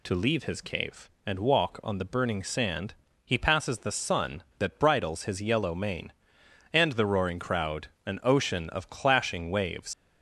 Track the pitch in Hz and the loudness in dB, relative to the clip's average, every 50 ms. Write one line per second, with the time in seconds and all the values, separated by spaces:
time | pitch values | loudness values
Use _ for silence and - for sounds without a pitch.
0 | _ - 95 90 90 135 165 147 - - 87 - - - - - - - - - | _ 0 -2 2 2 2 0 0 -2 -4 -6 -6 -8 -8 -6 -4 -6 -6 -8 -16
1 | - - _ _ _ 107 98 92 107 127 139 110 90 - - - - 113 104 92 | -20 -20 _ _ _ -6 -4 -2 2 4 4 4 2 0 -4 -10 -8 -6 -4 -4
2 | 92 92 - 123 127 120 107 98 92 - - 131 120 98 82 80 90 110 - _ | -6 -4 -2 -2 0 0 -2 -4 -4 -4 -2 -2 0 0 -2 -4 -6 -8 -10 _
3 | _ _ _ _ _ - 135 - - 160 156 156 - - 123 - - 107 - - | _ _ _ _ _ 0 0 2 4 4 2 4 2 -2 -4 -2 -4 -6 -4 -4
4 | - - 190 135 82 65 69 76 - _ _ _ 101 92 _ _ 147 151 151 120 | -2 0 0 0 0 -2 -6 -10 -12 _ _ _ -2 -2 _ _ 4 4 4 4
5 | 92 80 80 - - - 98 95 104 107 117 110 101 87 82 87 101 104 90 - | 0 -2 -4 -4 -4 -6 -6 -4 0 2 2 2 2 0 -2 -2 -4 -4 -4 -6
6 | - - - _ _ _ _ _ _ - - - _ _ - 156 170 160 123 113 | -8 -12 -18 _ _ _ _ _ _ -20 -20 -20 _ _ 2 4 4 4 4 2
7 | 107 101 101 95 92 90 87 87 - - 95 87 80 78 76 78 - - _ _ | 2 4 4 2 2 0 -2 -4 -2 -2 0 0 0 -2 -4 -6 -8 -12 _ _
8 | _ 101 95 - - 123 135 143 - - - 87 82 80 - 92 - _ - - | _ -8 -6 0 2 4 4 4 2 0 -2 -4 -4 -4 -6 -8 -8 _ -16 0
9 | - 139 131 127 - - - 87 85 82 92 104 98 85 85 - - - - _ | 2 4 4 4 2 -2 -6 -6 -4 -2 0 0 0 -2 -4 -8 -10 -12 -14 _
10 | _ _ _ _ | _ _ _ _